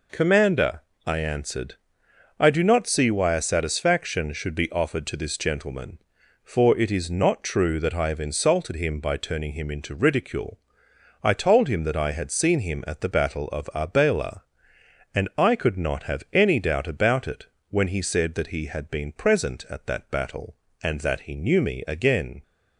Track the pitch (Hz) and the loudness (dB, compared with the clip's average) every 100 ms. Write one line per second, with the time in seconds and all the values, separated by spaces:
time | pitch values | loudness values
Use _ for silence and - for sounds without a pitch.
0 | _ - 165 202 208 151 73 - _ _ | _ 0 4 6 4 4 0 -2 _ _
1 | - 80 78 73 71 65 64 - _ _ | -4 -2 -2 -4 -6 -8 -8 -14 _ _
2 | _ _ _ _ 151 151 185 240 - - | _ _ _ _ 4 4 4 4 2 2
3 | 123 101 87 82 - 85 80 - 175 175 | 2 4 2 2 0 0 0 0 2 2
4 | - - 76 80 98 80 80 87 80 82 | 0 -4 -4 -4 -6 -2 -2 0 -2 -4
5 | 76 76 76 - 82 73 73 65 64 - | -6 -6 -6 -2 -2 -2 -6 -10 -12 -16
6 | _ _ _ _ _ - 120 113 107 98 | _ _ _ _ _ 4 6 6 2 0
7 | 82 90 160 - - 107 87 80 80 85 | -2 2 2 2 -2 2 2 2 -2 0
8 | 80 78 76 - 156 180 - 80 82 76 | -2 -2 -4 0 2 2 -2 -4 -4 -2
9 | 73 71 - 78 76 76 73 73 - 71 | -4 -4 -4 -4 -4 -6 -6 -6 -8 0
10 | 143 139 - 69 - - _ _ _ _ | 2 2 -4 -8 -8 -14 _ _ _ _
11 | _ _ 110 101 175 226 175 90 78 76 | _ _ 0 2 4 4 4 0 0 0
12 | 76 76 76 - 160 165 92 73 65 73 | -2 -2 -4 0 2 2 0 -4 -6 -6
13 | 92 82 71 73 73 73 - 78 80 139 | 0 0 0 -2 -6 -6 -6 -4 0 2
14 | 151 87 50 - _ _ _ _ _ _ | 2 2 -4 -10 _ _ _ _ _ _
15 | _ 101 95 - 190 240 123 92 80 71 | _ -2 -2 2 2 4 0 0 -2 -2
16 | - 71 - - 208 135 87 69 73 71 | -4 -6 -2 2 4 4 2 0 -2 0
17 | 110 127 - - - _ _ 101 95 98 | 2 2 -4 -10 -14 _ _ 0 0 0
18 | 87 87 82 82 80 80 73 80 73 76 | 0 0 0 -2 -4 -6 -4 -8 -6 -6
19 | 73 - 214 214 69 62 - - - 60 | -6 -2 2 2 0 -6 -10 -10 -6 -6
20 | _ 69 65 - - _ _ _ 82 76 | _ -6 -4 -8 -12 _ _ _ -6 -2
21 | 73 65 - 71 95 185 107 64 - 76 | -2 -4 -6 -6 2 2 2 -4 -6 0
22 | 123 117 64 65 _ _ _ | 0 0 -4 -12 _ _ _